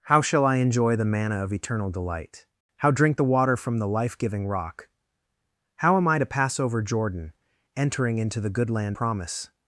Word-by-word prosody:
How 150 0 +6
shall 150 -2 +3
I 135 -1 +4
enjoy 120 -2 +3
the 110 -1 -1
manna 105 -1 -1
of 95 +1 -5
eternal 100 -1 -4
delight? 90 -3 -8 0.4
how 145 - +5
drink 150 +1 +3
the 145 - +3
water 130 -1 +3
from 120 0 -4
the 110 -2 -1
life 110 +3 -2
giving 105 -4 -3
rock? 95 -5 -6 0.9
How 175 +4 +4
am 175 -3 +2
I 160 0 +4
to 135 - +2
pass 135 0 -1
over 120 -5 -1
Jordan, 100 -7 -4 0.4
entering 130 -4 0
into 110 0 -3
the 110 - -3
good 115 +4 -1
land 105 -3 -3
promise? 100 -6 -4
115 Hz, 190 wpm, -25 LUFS, 105-130 Hz, 0.9 s, How